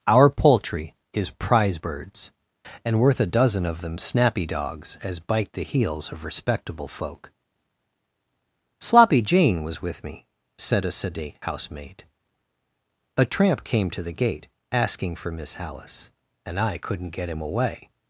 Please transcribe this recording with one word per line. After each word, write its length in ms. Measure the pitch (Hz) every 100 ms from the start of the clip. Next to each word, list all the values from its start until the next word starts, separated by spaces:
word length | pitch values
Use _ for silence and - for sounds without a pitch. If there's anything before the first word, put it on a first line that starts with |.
| -
"Our 240 | 117 143
poultry 640 | - 151 113 - 82 78 _ _
is 160 | 107 92
prize 480 | - - 120 104
birds 560 | 82 85 73 82 - - _ _ _ - -
and 160 | 117 110
worth 180 | 131 127
a 80 |
dozen 400 | 95 113 127 101
of 160 | 87 80
them 160 | 82 82
snappy 480 | - - 123 -
dogs 540 | 82 80 71 76 - -
as 180 | 95 85
bite 340 | - 110 101
the 100 | -
heels 480 | 82 139 101 78 -
of 140 | 78 78
respectable 640 | - - 113 - 78 71
folk." 440 | - 76 73 - _ _ _ _ _ _ _ _ _ _ _ _ _ _ _
"Sloppy 440 | - - 226 123
Jane 420 | 107 180 151 85
was 180 | 78 82
with 220 | 87 80
me," 220 | 80 73 _ _ _ -
said 260 | - 107
a 80 | 90
sedate 460 | - 95 85 76 _
housemaid. 600 | - 73 - 76 69 - _ _ _ _ _ _ _ _ _ _ _ -
"A 80 |
tramp 400 | 135 - 196 135
came 260 | - 113 92
to 100 | -
the 100 | 85
gate 360 | 85 123 76 - _ _
asking 460 | 123 117 - 90 82
for 160 | 87
Miss 280 | 82 73 -
Alice, 500 | 85 67 - - - _ _ _
and 160 | - 90
I 180 | 110 85
couldn't 340 | - 92 90
get 180 | - 87
him 100 | 80
away." 500 | 76 101 123 - - _